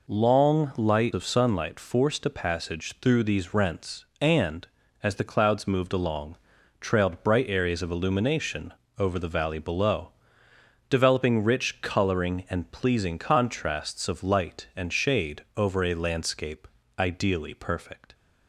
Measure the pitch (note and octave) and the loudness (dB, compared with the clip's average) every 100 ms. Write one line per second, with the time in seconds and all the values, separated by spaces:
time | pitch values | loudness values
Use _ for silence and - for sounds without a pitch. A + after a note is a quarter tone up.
0 | - G#2 A#2 C3 D3 D3+ D3 C3 G#2+ G#2+ | -4 0 4 6 6 4 0 0 2 2
1 | A#2 F#2 - B2 B2 F#2 D#2+ - - B2 | 2 -2 0 2 2 0 -4 -8 -2 0
2 | C#3+ - D3 - F2 E2+ - E2 - - | 0 0 -6 -4 -4 -4 -6 -8 -10 -2
3 | C3 A#2+ G#2+ G2+ F2 G#2+ F#2+ E2 - - | 2 4 2 0 0 0 0 -2 -12 -16
4 | _ _ D3 E3 F2 E2 - _ _ _ | _ _ 2 2 2 -4 -14 _ _ _
5 | G#2 - A2 - G#2+ G#2+ - F#2+ F2+ F#2+ | -4 -2 -2 2 4 2 0 -2 0 -2
6 | F2 D2+ D2+ F2 _ _ _ _ - A2+ | -2 -4 -8 -16 _ _ _ _ 0 2
7 | F#2+ F2 G#2+ A2+ A2+ F#2+ F2+ E2+ F2 F2 | 2 2 2 2 2 0 0 -2 -4 -2
8 | F#2 G2 B2 D#3 - D#2+ E2 - _ - | 0 2 2 0 -4 -8 -12 -18 _ -4
9 | G2 F2 E2+ E2 D#2+ D#2 D#2 E2+ G#2 E2 | -2 -2 -2 -2 -2 -4 -4 0 0 0
10 | E2 _ _ _ _ _ _ _ _ C3 | -6 _ _ _ _ _ _ _ _ 4
11 | C3 C3 B2+ A2+ G#2+ B2+ - - - A2+ | 6 6 4 2 2 0 -2 -6 -2 2
12 | G2 F2+ F2+ F#2 - F2+ E2 - B2+ A#2+ | 2 2 0 -4 -4 -6 -6 -4 0 0
13 | F#2 E2 - C#3 B2 - E2 D2+ - - | -2 -4 0 0 0 -4 -6 -6 -8 -8
14 | - E2+ F#2 G2 E2+ - - - F2 - | -6 -4 0 0 0 -10 -16 -8 -4 -2
15 | - C3 D#2 D2 - - G2+ F#2+ F2+ E2+ | 0 0 -2 -8 -12 -2 0 0 0 0
16 | E2+ E2 - - D2+ D#2 - _ _ - | -2 -2 -4 -6 -10 -10 -16 _ _ -2
17 | F#2 F2 G2+ F2 D2 D2 - E2+ - - | -2 0 0 0 -4 -12 -6 -6 -6 -20
18 | _ - _ _ | _ -20 _ _